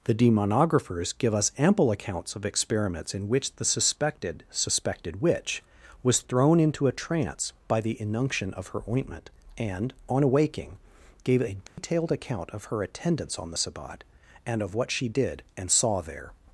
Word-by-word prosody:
The 115 - +2
demonographers 110 - +3
give 120 -5 +1
us 105 -1 +3
ample 160 - +5
accounts 105 - -6
of - - -8
experiments 100 -8 -1
in 100 0 -6
which 135 +2 0
the - - -6
suspected - - +1
suspected - - -1
witch - - +1 0.4
was 125 -4 +4
thrown 140 +7 +5
into 150 -3 +3
a - - +3
trance 160 +4 -3
by 110 0 +2
the 110 0 -4
inunction 110 -1 -2
of 95 -1 -10
her - - -6
ointment 130 +4 -4 0.3
and, 110 +3 -4 0.2
on 130 +3 +3
awaking, 145 +3 +1 0.4
gave 125 0 +3
a 100 - -3
detailed 165 - -4
account 135 -4 -4
of 105 -1 -11
her 110 -3 -4
attendance 170 -4 -3
on 80 - -10
the 85 - -4
Sabbat - - -4 0.4
and 115 -3 -2
of 100 -1 -6
what 125 +3 -1
she 125 -3 -1
did 125 +3 -2
and 95 -2 -8
saw 105 -4 +6
there. 80 -3 -12
115 Hz, 165 wpm, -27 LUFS, 105-135 Hz, 0.4 s, saw